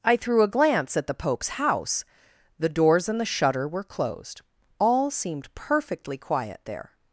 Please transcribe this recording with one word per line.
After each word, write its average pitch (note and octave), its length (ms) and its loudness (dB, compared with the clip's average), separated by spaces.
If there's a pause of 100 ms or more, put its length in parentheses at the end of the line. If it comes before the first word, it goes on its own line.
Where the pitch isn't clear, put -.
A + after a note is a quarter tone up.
I A#3 140 6
threw A#3 240 2
a G#3 60 6
glance A3+ 500 2
at C#3 100 -2
the C#3+ 60 -4
pope's - 360 -4
house. G#3 540 -2 (540)
The D#3+ 120 0
doors D#3+ 380 4
and A3 120 -2
the A#3 60 -2
shutter C3+ 420 0
were F3+ 160 -6
closed; - 580 -8 (380)
all B3+ 320 2
seemed D#3 440 -6
perfectly - 640 -4
quiet B2 480 -4
there. F2 280 -10 (200)